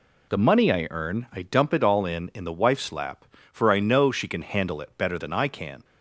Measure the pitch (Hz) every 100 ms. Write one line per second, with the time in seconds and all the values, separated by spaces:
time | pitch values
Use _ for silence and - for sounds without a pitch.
0 | _ _ _ 101 123 220 208 92 80 82
1 | 80 104 123 98 90 123 147 160 110 101
2 | 92 85 87 107 85 85 117 135 - 76
3 | 69 67 _ - _ - 113 101 104 131
4 | 139 120 98 87 80 101 90 76 73 -
5 | 92 87 78 90 143 - 80 65 _ _